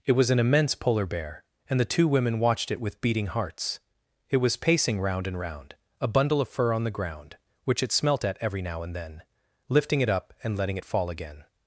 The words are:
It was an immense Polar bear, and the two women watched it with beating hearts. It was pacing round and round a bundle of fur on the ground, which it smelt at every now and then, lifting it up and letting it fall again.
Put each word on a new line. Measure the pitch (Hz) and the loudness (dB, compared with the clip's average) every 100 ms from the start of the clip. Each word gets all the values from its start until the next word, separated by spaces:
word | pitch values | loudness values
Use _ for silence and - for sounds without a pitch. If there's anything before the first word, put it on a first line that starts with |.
It | - | 2
was | 127 120 | 2 4
an | 123 | 4
immense | 120 147 147 | 4 4 2
Polar | - - 110 | 0 0 0
bear, | 95 85 76 76 _ _ _ | 0 -4 -6 -12 _ _ _
and | 127 | 0
the | |
two | 120 - 165 | 2 2 4
women | 139 120 113 | 4 2 2
watched | 117 110 - | 2 2 -2
it | 110 | -4
with | 107 - | -4 -2
beating | 123 110 101 | 0 0 -2
hearts. | 117 87 - - - _ _ _ _ _ | -2 -4 -6 -8 -8 _ _ _ _ _
It | 131 | 2
was | 123 - | 2 2
pacing | - 165 - 104 | 2 2 2 0
round | 95 92 95 | 0 -2 -4
and | 90 | -4
round | 87 76 - - _ _ | -6 -8 -16 -20 _ _
a | 117 | 2
bundle | 131 143 147 | 2 4 2
of | 127 | 0
fur | - 120 | 0 0
on | 113 | 2
the | 117 | -2
ground, | 101 90 76 73 - _ _ | -2 -6 -6 -16 -20 _ _
which | - 123 | -2 -2
it | 127 | 0
smelt | - 147 143 | 0 0 0
at | 101 - | -2 -2
every | 110 95 | -4 -4
now | 90 82 | -4 -6
and | 85 | -6
then, | 87 80 80 - _ _ _ _ | -8 -10 -14 -20 _ _ _ _
lifting | 139 - 147 | 0 2 0
it | 117 | 2
up | 95 _ _ | 0 _ _
and | 113 101 | -4 -2
letting | 98 95 | -2 -4
it | - | -4
fall | 104 87 | -4 -4
again. | 85 76 76 - _ | -6 -12 -14 -20 _